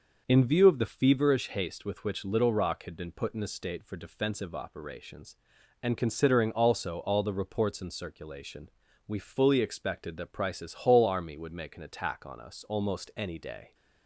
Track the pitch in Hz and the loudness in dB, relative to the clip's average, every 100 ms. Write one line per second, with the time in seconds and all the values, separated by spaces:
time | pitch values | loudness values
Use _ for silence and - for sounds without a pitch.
0 | _ _ - 131 120 165 190 143 110 - | _ _ 4 6 6 8 8 8 -4 2
1 | 131 135 143 131 - 101 90 - 101 95 | 4 4 4 2 -2 -4 -6 -6 -8 -6
2 | 104 - 98 110 120 107 87 82 - 82 | -6 -6 -2 2 2 2 0 -2 -8 -10
3 | 87 - 113 110 101 - 92 87 - 90 | -10 -6 -6 -4 -8 -6 -8 -8 -10 -12
4 | 87 _ 107 107 92 82 - 85 73 62 | -12 _ -6 -6 -8 -8 -10 -12 -12 -12
5 | - 76 87 - _ _ _ _ 123 117 | -14 -18 -18 -20 _ _ _ _ -4 -2
6 | 117 - 139 123 110 110 117 117 92 85 | -2 2 4 4 2 2 2 2 -4 -6
7 | - 101 101 98 95 - 104 - 90 - | 0 0 0 -4 -4 -2 -2 -2 -12 -10
8 | 85 - 80 71 69 76 - _ _ _ | -12 -12 -12 -12 -12 -14 -16 _ _ _
9 | - 104 - - 135 135 107 - 98 87 | -8 -8 -6 4 4 6 0 -2 -6 -6
10 | 87 82 85 - 95 92 85 - 123 123 | -8 -8 -12 -6 -6 -6 -12 -2 6 8
11 | 110 92 82 73 82 85 78 - 78 - | 6 0 -4 -10 -10 -8 -10 -12 -14 -6
12 | 85 60 - 58 58 - - 107 101 90 | -6 -6 -12 -14 -16 -18 -6 -4 -2 -4
13 | - - 101 82 67 53 - _ _ _ | -8 -10 -8 -8 -12 -14 -18 _ _ _